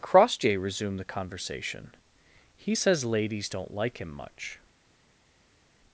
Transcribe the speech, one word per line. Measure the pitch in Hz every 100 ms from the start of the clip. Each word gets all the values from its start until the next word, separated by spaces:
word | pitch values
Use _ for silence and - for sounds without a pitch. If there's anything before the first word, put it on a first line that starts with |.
Crossjay | - 185 240 - 120 98
resumed | 98 98 104 95
the |
conversation. | 95 - 92 92 - 67 - 53 - - _ _ - - - -
"He | -
says | 220 196 170
ladies | 120 110 107 107 101
don't | 95 -
like | 101 120 -
him | 90
much." | 71 - - - - - _ _ _ _ _ _ _ _ _ _ _ _